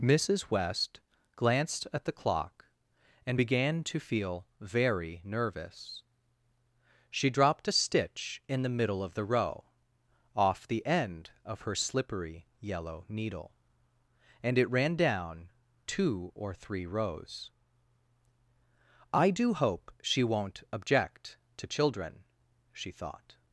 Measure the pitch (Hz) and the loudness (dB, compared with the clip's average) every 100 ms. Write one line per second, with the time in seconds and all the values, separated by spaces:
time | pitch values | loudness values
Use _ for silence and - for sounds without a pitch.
0 | 120 151 - 196 - 101 87 101 - - | 6 4 4 0 2 0 0 -2 -4 -6
1 | _ _ _ - 120 127 160 - - - | _ _ _ 2 4 4 0 -6 -6 -4
2 | - - 117 85 78 _ _ _ _ _ | -4 -2 0 2 -2 _ _ _ _ _
3 | _ _ - 127 117 127 139 165 156 160 | _ _ -2 0 4 4 2 0 -4 -6
4 | - 113 95 90 - _ 104 120 127 98 | -2 -2 -2 -6 -10 _ -2 2 2 2
5 | 82 85 98 110 117 87 85 - - - | -4 -10 -6 -2 -2 -4 -12 -14 -18 -18
6 | _ _ _ _ _ _ _ _ _ _ | _ _ _ _ _ _ _ _ _ _
7 | _ - 139 135 139 160 - - - 160 | _ -2 0 4 4 4 -2 -2 2 0
8 | 87 - - - - 131 127 120 110 98 | 0 -8 -12 -12 -4 -2 0 0 0 0
9 | 95 110 104 120 92 - _ _ _ _ | -4 -4 0 0 0 -4 _ _ _ _
10 | _ _ _ 104 98 92 - 113 131 170 | _ _ _ 4 4 4 -2 -2 2 0
11 | 113 82 - _ - 110 - 98 - 131 | 0 -6 -16 _ -12 -8 -4 -4 -2 -2
12 | 123 101 82 82 _ _ 104 90 82 80 | -4 -6 -8 -10 _ _ -8 -6 -6 -12
13 | 85 107 110 92 - _ _ _ _ _ | -8 -6 -6 -8 -12 _ _ _ _ _
14 | _ _ _ _ 120 127 120 127 147 170 | _ _ _ _ 0 2 4 2 2 2
15 | 160 101 85 82 87 _ _ _ - - | 2 2 -4 -10 -16 _ _ _ -8 0
16 | 190 95 90 - 101 92 - 98 87 104 | 0 0 -6 -6 -8 -8 -6 -4 -2 -2
17 | 107 82 - - - _ _ _ _ _ | -2 -4 -10 -14 -16 _ _ _ _ _
18 | _ _ _ _ _ _ _ _ _ _ | _ _ _ _ _ _ _ _ _ _
19 | _ - 185 185 240 202 123 87 - - | _ 4 4 4 2 4 2 2 -10 -10
20 | - - 120 110 98 - - 110 - 135 | -2 2 2 2 -2 -10 -10 -10 2 2
21 | 98 - - - _ - - - 147 101 | 2 -10 -20 -20 _ -16 -8 0 0 0
22 | 80 - _ _ _ _ _ - 95 - | -10 -12 _ _ _ _ _ -12 -12 -8
23 | 80 - - - _ | -8 -8 -20 -20 _